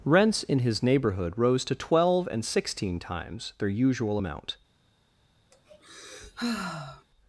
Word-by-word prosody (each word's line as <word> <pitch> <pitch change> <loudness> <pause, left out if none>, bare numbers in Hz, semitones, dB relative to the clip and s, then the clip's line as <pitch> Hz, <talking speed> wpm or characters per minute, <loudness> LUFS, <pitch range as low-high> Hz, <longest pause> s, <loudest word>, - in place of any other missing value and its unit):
Rents 195 +9 +6
in 140 - +1
his 120 -4 0
neighborhood 110 -9 +1
rose 125 +2 +3
to 135 - -2
twelve 175 +4 +3
and 115 0 -4
sixteen 105 - -2
times - - -9
their 105 - -2
usual 115 -1 +1
amount. 95 -7 -5
125 Hz, 105 wpm, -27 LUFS, 105-145 Hz, -, Rents